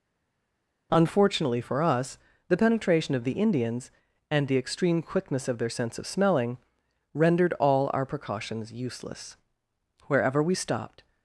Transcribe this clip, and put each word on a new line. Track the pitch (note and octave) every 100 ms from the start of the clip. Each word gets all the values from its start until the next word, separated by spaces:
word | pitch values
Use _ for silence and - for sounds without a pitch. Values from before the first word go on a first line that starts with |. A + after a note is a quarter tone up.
| _ _ _ _ _ _ _ _ _
Unfortunately | E3 E3 G3+ G3+ - D3+ A#2+
for | - B2+
us, | E3 B2 C3+ - _ _ _
the | F3
penetration | A3+ A3+ G3+ E3 D#3+
of | C3+
the | A#2+ F3+
Indians, | A3 D#3 A#2 A#2+ - _ _ _ _
and | D3+ C#3
the | C3+
extreme | - - F3+ E3
quickness | - F#3+ - C3+ -
of | A#2+
their | A#2
sense | - A#2 -
of | -
smelling, | - G3 D#3 A#2+ B2 _ _ _ _ _
rendered | C#3+ E3 E3+ F3+
all | - C#3+ C3+ C3+
our | -
precautions | C3+ D3 - G#2 - A2 A2
useless. | A2+ B2 - - - - - _ _ _ _ _ _ -
Wherever | C#3 A#2+ C#3
we | D#3
stopped | F#3 - A#2+ A2 - _ _